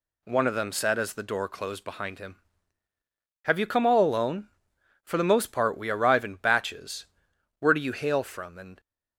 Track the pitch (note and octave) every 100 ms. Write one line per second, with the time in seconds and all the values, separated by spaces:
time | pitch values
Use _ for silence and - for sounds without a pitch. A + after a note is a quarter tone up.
0 | _ _ - B2+ B2+ A2 G#2 - G#2+ A2
1 | G#2+ - G#2 G2+ F#2+ - G2 G2+ G2+ -
2 | G2 F#2+ G2 F#2 _ _ _ _ _ _
3 | _ _ _ _ - E3 G#3+ A#3+ A#3 A#3+
4 | F3 A2+ A#2+ F#3 G#3+ _ _ _ _ _
5 | - - F3 A3 - - A2+ - A2 G#2+
6 | A#2+ B2+ A#2 F#2+ A2 A#2 - F2 F2 -
7 | - _ _ _ _ _ D3 D3+ C3+ A#2+
8 | D3 C#3+ A#2+ - F2+ F2 F#2+ F#2 _ _
9 | _